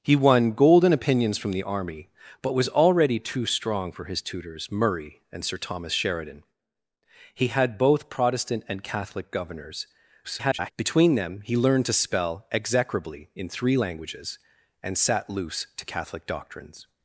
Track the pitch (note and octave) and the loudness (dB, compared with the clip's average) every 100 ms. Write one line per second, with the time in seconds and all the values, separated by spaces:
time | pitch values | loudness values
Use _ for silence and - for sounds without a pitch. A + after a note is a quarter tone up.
0 | - C#3+ C#3 B2+ A#2 A2 D3 F3 F3+ D3+ | 4 6 8 6 4 6 8 8 8 4
1 | - B2+ A2+ G2+ G#2 F#2+ G2 G2+ F2+ D#2 | 2 2 2 -2 -4 -4 -2 -4 -4 -8
2 | - _ - - C3 C3 B2 - E3+ F3 | -16 _ -20 -8 -2 0 2 4 6 6
3 | D3 A2+ - C3 A2+ - A2+ G2+ F2+ - | 4 2 -2 -4 -2 -2 -2 -2 -4 -8
4 | E2+ F#2 - F#2 E2+ D#2+ - G#2 A2+ F2 | -8 -8 -6 -10 -10 -12 -8 0 0 0
5 | D2+ _ _ F#2 - F#2 - F#2 E2 - | -8 _ _ -10 -8 -8 -8 -8 -4 -4
6 | G2+ E2+ D2+ C#2+ _ _ _ _ _ _ | -2 -4 -8 -14 _ _ _ _ _ _
7 | _ _ - - B2 C3+ B2+ G#2 C3 D3 | _ _ -20 -2 0 2 0 2 4 4
8 | - - B2 B2 - A#2 - G2 - G#2 | 0 0 0 0 -4 -6 -6 -10 -6 -6
9 | F#2+ G2+ - F#2+ E2+ E2 D2 - - _ | -6 -10 -6 -8 -6 -12 -12 -14 -14 _
10 | _ _ - - C#3 - - - G#2+ D#3+ | _ _ -14 -4 -2 -2 -6 -6 0 4
11 | E3+ B2+ E2+ G2 G2+ A#2+ B2+ C3 B2 A2 | 4 2 -2 -8 -2 2 4 4 2 -2
12 | - G2 E2+ E2+ _ A2+ G#2+ B2 B2 G2+ | -2 -2 -2 -4 _ -6 0 0 0 -4
13 | D#2+ D2 D2 - F2+ - B2+ C3 G2 D#2+ | -6 -14 -16 -10 -10 -2 0 2 0 -6
14 | D#2+ - - - _ _ _ _ F#2 F#2+ | -12 -12 -14 -16 _ _ _ _ -6 -2
15 | - A2 - G2 E2 - - - - F2 | 0 -2 -2 -6 -6 -8 -12 -14 -8 -8
16 | D#2+ E2 - D#2 - - C#2+ - - _ | -8 -10 -8 -8 -8 -18 -18 -20 -20 _